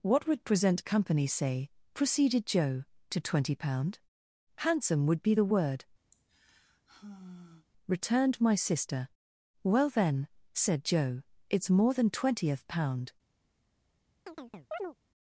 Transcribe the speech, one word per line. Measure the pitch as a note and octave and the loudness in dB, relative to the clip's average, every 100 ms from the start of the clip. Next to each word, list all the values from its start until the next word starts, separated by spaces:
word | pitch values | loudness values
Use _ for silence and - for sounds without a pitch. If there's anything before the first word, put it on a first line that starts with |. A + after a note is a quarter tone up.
"What | F#3+ C4+ - | 2 0 0
would | D4 | -4
present | - G3+ F#3+ F3+ | 0 2 2 0
company | - G#3+ G3 D#3 C#3 | 0 -2 2 0 0
say," | - C#3 C3 C3+ - _ | -2 -2 -2 -6 -14 _
proceeded | - C#4 - C#4 A#3+ - | -4 -2 2 2 2 0
Joe, | F#3+ C#3+ C3 C#3 - _ | 0 0 -2 -8 -20 _
"to | F3 | -6
twenty | - D#3 C#3 | 0 0 0
pound?" | C#3+ D3 C3 D3+ - _ _ _ _ _ - | -4 -2 -2 -4 -6 _ _ _ _ _ -4
"Handsome | D#4+ E4 - D3+ | 0 0 0 0
would | D3 E3 | 2 2
be | G#3+ | 2
the | G#3+ | 2
word," | G3 G#3 D3 C3+ - _ _ _ _ _ _ _ _ _ _ - G#3 G3 F#3 F3+ F3 E3 _ _ - | 2 2 0 -4 -10 _ _ _ _ _ _ _ _ _ _ -20 -18 -16 -18 -18 -20 -20 _ _ -6
returned | F3+ - A#3+ C4+ - | -4 0 2 2 2
my | A3+ | 2
sister. | G3+ - D#3+ - C3 C3 _ _ _ _ _ | 2 0 -2 -2 -6 -6 _ _ _ _ _
"Well, | F#3+ A#3 D4 | 0 2 2
then," | A3+ F3 C3+ C#3 - - | 2 2 0 -4 -12 -12
said | - - D3+ | -4 0 0
Joe, | - E3 C3 B2 - - _ | 0 0 0 -4 -12 -20 _
"It's | G3 - | -4 2
more | F#3 A3+ | 4 4
than | C4 A3 | 2 0
twentieth | - C4 B3 D#3+ C3+ - | 0 -2 0 -2 -2 -6
pound." | E3 D3 B2+ B2 _ _ _ _ _ _ _ _ _ _ _ - D#4+ A#3+ F3+ C3+ E5+ F#4 B3+ _ _ | -4 -2 -4 -8 _ _ _ _ _ _ _ _ _ _ _ -20 -18 -18 -20 -14 -10 -10 -12 _ _